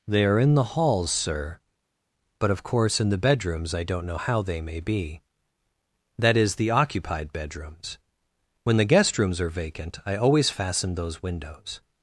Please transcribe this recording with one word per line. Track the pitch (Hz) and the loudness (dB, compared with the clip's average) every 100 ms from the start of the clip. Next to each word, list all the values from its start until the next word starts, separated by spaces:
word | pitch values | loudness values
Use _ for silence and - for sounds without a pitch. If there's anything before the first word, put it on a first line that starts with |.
| - | 0
"They | 104 | 2
are | 101 107 | 4 4
in | 139 | 4
the | 147 120 | 4 2
halls, | 156 160 101 85 | 0 0 0 0
sir. | - - 76 73 82 _ _ _ _ _ _ _ _ | -2 -4 -4 -6 -12 _ _ _ _ _ _ _ _
But | 104 | 0
of | 98 | 0
course | - 120 110 - | 0 2 2 2
in | 107 | 2
the | 98 | 2
bedrooms | 127 139 92 82 82 | 2 2 0 -4 -4
I | 85 | -4
don't | 85 90 87 | -2 -4 -4
know | 82 | -4
how | - 117 | 0 0
they | 95 82 | 0 -4
may | 80 82 | -6 -6
be. | 80 107 80 82 _ _ _ _ _ _ _ _ _ - | -4 -4 -4 -10 _ _ _ _ _ _ _ _ _ 0
That | 117 117 | 2 4
is, | 104 - | 2 2
the | 110 | 0
occupied | 117 147 98 - 80 76 | 2 0 -2 -4 -6 -6
bedrooms. | 80 76 73 78 80 - - _ _ _ _ _ _ | -8 -8 -10 -14 -14 -16 -16 _ _ _ _ _ _
When | - 113 | 2 2
the | |
guest | 107 180 208 - | 6 6 4 2
rooms | 98 85 | 0 0
are | 87 | -4
vacant | 85 80 - 82 - | -4 -8 -8 -12 -10
I | - 101 | -6 0
always | 123 151 - | 4 4 2
fasten | - 92 98 92 | -2 -4 -2 -2
those | 87 85 80 | -4 -6 -6
windows." | 92 87 78 80 - - _ _ | -6 -6 -8 -14 -16 -16 _ _